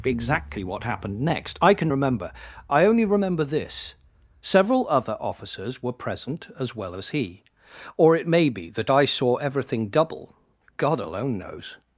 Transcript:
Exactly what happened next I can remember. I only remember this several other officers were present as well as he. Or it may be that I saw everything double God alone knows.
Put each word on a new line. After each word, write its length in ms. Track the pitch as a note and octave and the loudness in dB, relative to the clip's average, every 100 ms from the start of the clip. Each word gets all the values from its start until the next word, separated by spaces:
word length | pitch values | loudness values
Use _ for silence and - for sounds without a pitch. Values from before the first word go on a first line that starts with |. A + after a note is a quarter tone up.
Exactly 580 | C3+ A#2+ A#2 D#3+ - G#2 | -2 -2 0 -2 -2 -8
what 200 | F#2 G2 | -6 -6
happened 380 | A#2 G2+ G2+ G2+ | -4 -4 -6 -2
next 380 | D3 D3+ - - | -2 -2 -4 2
I 140 | - | 4
can 180 | G3+ D#3+ | 4 2
remember. 420 | C#3 C#3 A#2+ F2 - - - - | 2 2 0 -4 -14 -20 -20 0
I 160 | C#3+ | 4
only 220 | G3 A#3 G#3+ | 6 4 2
remember 380 | G3+ F#3+ E3+ | 2 2 0
this 520 | C#3+ D3 F2+ - - - _ _ _ _ | -2 -2 -4 -10 -10 -16 _ _ _ _
several 460 | - F#3+ G3 C4 A#3+ | 4 4 6 2 2
other 280 | C#3 A2+ G#2+ | 0 0 -6
officers 640 | A2 F2+ G#2 - G2+ C3 | -6 -8 -12 -8 -8 -6
were 100 | B2 | -8
present 560 | A#2+ A#2+ F#2 - D#3+ - - | -6 -8 -8 -8 -10 -12 -8
as 160 | B2+ A2 | -8 -6
well 180 | F#2 | -8
as 160 | F2+ - | -8 -6
he. 340 | D3+ G2 F#2 _ _ _ - - - | -4 -4 -8 _ _ _ -20 -12 4
Or 200 | D#3+ E3 | 6 6
it 120 | E3+ | 4
may 220 | E3 D#3 | 4 4
be 200 | G2+ E2+ | 0 -8
that 220 | - G#2+ | -4 2
I 140 | C3+ | 4
saw 320 | C#3 - B2+ B2+ | 4 2 0 0
everything 520 | C#3+ C3+ A#2 A#2 G#2+ | -2 -4 -4 -4 0
double 460 | D3+ D#3+ - - _ _ _ _ - | 0 0 -4 -14 _ _ _ _ -4
God 240 | C#3+ D3 | -2 -2
alone 380 | D#2+ F2+ C3+ G#2 | -4 -4 -4 -4
knows. 400 | D#2 D#2+ - - _ | -8 -14 -14 -18 _